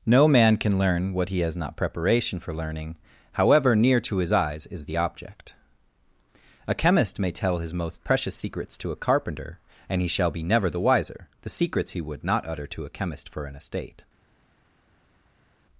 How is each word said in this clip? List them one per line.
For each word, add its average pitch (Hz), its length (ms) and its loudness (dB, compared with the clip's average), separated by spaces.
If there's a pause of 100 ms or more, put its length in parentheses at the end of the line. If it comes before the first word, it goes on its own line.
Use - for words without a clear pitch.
No 131 220 6
man 113 300 6
can 101 220 0
learn 92 340 2
what 90 160 0
he 92 120 0
has 82 140 0
not 87 220 -6
preparation 92 640 0
for 82 160 -8
learning, 78 400 -6 (380)
however 127 420 4
near 123 260 4
to - 160 -4
his 90 160 2
eyes 80 340 0
is 78 180 -10
the 80 120 -4
object. - 580 -4 (1120)
A 104 80 0
chemist 165 460 2
may 92 120 0
tell 90 260 0
his 82 160 -6
most 85 280 -6
precious - 320 -2
secrets - 440 -6
to 85 140 -6
a - 100 -8
carpenter, 82 580 -4 (300)
and 92 100 0
he 90 80 0
shall 87 220 0
be 80 120 -6
never 98 280 2
the 87 100 -4
wiser, 113 480 0 (140)
the - 80 -6
secrets - 420 -2
he 90 80 -4
would 73 240 -8
not 95 240 -2
utter 73 200 -6
to 76 180 -8
a 69 40 -12
chemist 85 380 -6
for 76 160 -8
an 69 120 -10
estate. 73 480 -10 (1800)